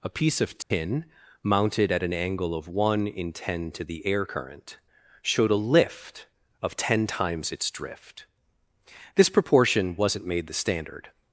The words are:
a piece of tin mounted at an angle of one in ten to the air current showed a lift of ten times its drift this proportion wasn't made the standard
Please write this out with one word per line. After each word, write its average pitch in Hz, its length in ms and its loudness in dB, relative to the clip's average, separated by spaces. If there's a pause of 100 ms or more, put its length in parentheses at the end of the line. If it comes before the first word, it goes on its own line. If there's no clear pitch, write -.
a - 60 -6
piece - 320 0
of - 160 -2
tin 104 480 -2 (380)
mounted 104 480 2
at 90 120 0
an 87 100 -2
angle 87 420 -2
of 80 120 -6
one 104 400 0
in 87 260 -6
ten 85 380 -6
to - 120 -10
the 80 220 -8
air 98 200 0
current 71 540 -10 (440)
showed 110 300 2
a 104 40 6
lift - 720 0 (340)
of - 160 -4
ten 110 300 2
times 85 440 -2
its - 180 -6
drift - 560 -12 (920)
this 196 140 8
proportion 113 680 4
wasn't 98 300 0
made 85 220 -2
the - 60 -12
standard - 560 -4 (240)